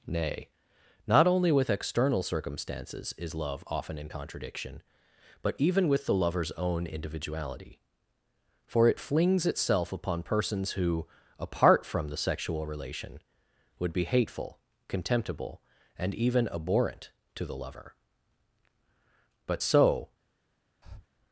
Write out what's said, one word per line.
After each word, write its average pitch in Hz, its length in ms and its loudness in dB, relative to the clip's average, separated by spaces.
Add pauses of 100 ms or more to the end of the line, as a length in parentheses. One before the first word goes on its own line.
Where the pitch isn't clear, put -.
Nay, 82 420 -4 (560)
not 127 220 6
only 180 240 4
with 139 180 4
external 113 540 2
circumstances 71 920 -6
is 82 180 -6
love 71 320 -4
often 76 300 -4
in 76 120 -8
contradiction, 71 760 -10 (600)
but 101 160 -2
even 175 300 2
with 139 180 2
the 113 80 2
lover's 87 380 2
own 87 360 0
individuality, 76 920 -6 (840)
for 117 220 4
it - 120 4
flings 175 460 2
itself 98 460 0
upon 87 320 -2
persons 101 480 -2
who, 85 360 0 (300)
apart 135 480 4
from 78 240 -4
the 71 80 -6
sexual 78 500 -2
relation, 73 520 -8 (580)
would 87 160 0
be 87 100 2
hateful, - 560 0 (280)
contemptible, 92 760 -2 (360)
and 92 160 -2
even 120 360 2
abhorrent 90 640 -2 (240)
to 87 100 -4
the 69 100 -6
lover. 65 400 -10 (1500)
But 85 180 -2
so 82 480 4 (1200)